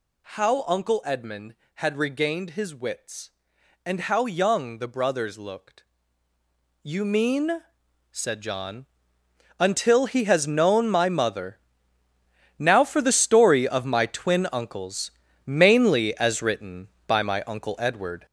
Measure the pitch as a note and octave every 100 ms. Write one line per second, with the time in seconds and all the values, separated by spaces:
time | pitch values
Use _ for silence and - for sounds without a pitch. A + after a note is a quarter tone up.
0 | _ _ - - G#3+ C#4 G#3 F#3 F#3+ A3
1 | C#3+ C3 A2+ G#2 G#2+ - _ - D#3 C#3+
2 | D3 B2+ D3+ D#3+ F#3 D#3 G3+ C#3 A#2+ G#2
3 | - - - _ _ _ _ _ F3 F#3
4 | - G#3+ B3 E3+ G3 A3 B2 A2+ B2 C3
5 | B2+ B2+ A2 G2 G2+ F#2 _ _ _ _
6 | _ _ _ _ _ _ _ _ D3 F3
7 | G#3 G#3 A#3 C4+ D#4 E4+ _ _ _ _
8 | _ - B2 G#2+ G#2+ F#2+ F#2+ A2 C#3 _
9 | _ _ _ _ _ _ F#3+ G3 A#3 A#3+
10 | C4 C4 G#3 F3 C#3+ D3+ E3+ A3 A#3 F#3
11 | F3+ E3+ A#2 G2+ F#2 - _ _ _ _
12 | _ _ _ _ _ _ D#3 G3+ C#4+ D#4
13 | B3+ - - A3+ A3+ C#3 B2+ C3 B2+ A#2+
14 | A#2 - F#3 F3+ F#3 B2 A#2 G2+ F#2 G2+
15 | - _ _ _ - C#3+ F#3 A#3+ A#3+ C3
16 | A2 - A#2+ A2 A2+ G2+ G2 F2+ F#2+ _
17 | - A2 G2+ G2+ A2+ G#2+ - G2 B2 A2+
18 | F#2 F2 _